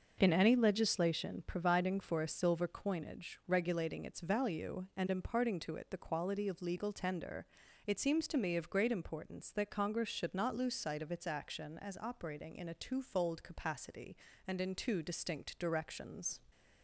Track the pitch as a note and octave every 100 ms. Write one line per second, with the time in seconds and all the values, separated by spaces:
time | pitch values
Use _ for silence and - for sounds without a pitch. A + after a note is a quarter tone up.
0 | _ - F#3+ E3+ G#3 B3 A3+ G#3 A3 -
1 | E3+ D#3+ - F3+ - F3+ F3 F3 F3+ F#3+
2 | - D#3+ D#3+ - F3 E3 F3 - G3+ F3
3 | - - E3+ - - F3+ E3+ E3+ E3 D#3+
4 | C3+ - E3 A3 B3+ D#3+ F#2 - F#3 -
5 | F#3+ F#3 - A#3 A#3+ F3+ - D#3 - F#3
6 | - E3 F#3 G3+ G3+ F3 F3 A3 G#3 G#3
7 | F#3 F3+ - E2 - - - - - G3+
8 | C#4 D#4 - C#4 F#3 E3+ D#3+ G3 A#3 G#3
9 | - D#3 - D#3+ - - G#3 - G3+ A3
10 | A3+ - E3 F#3 A#3 A#3 B3+ - D#3+ D3+
11 | D3+ E3+ F3+ D3 - - D3+ D#3+ G3+ F#3
12 | A3+ B3 D#3+ D3 D#3+ - E3+ E3 - C4
13 | B3+ F#3 E3+ E3 - - E3 D3 - -
14 | - F3+ - - - F#3 F#3 F#3 - F#3+
15 | D#3 - - D#3 - - F3 D#3+ D#3 -
16 | A#2+ - F3 - - - - _